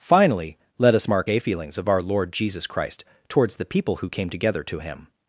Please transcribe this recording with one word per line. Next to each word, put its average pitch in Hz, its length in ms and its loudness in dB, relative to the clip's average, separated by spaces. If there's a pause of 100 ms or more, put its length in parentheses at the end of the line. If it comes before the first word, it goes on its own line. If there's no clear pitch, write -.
Finally, 123 560 4 (220)
let 123 160 8
us - 140 0
mark 98 220 0
a 110 120 0
feelings 82 420 -4
of 92 100 -4
our 95 140 2
Lord 92 300 -2
Jesus 98 340 -6
Christ - 380 -6 (240)
towards 123 280 0
the 90 80 -6
people 107 320 -4
who 92 120 -8
came 95 200 -6
together 87 360 -2
to 82 160 -8
Him. 73 260 -14 (220)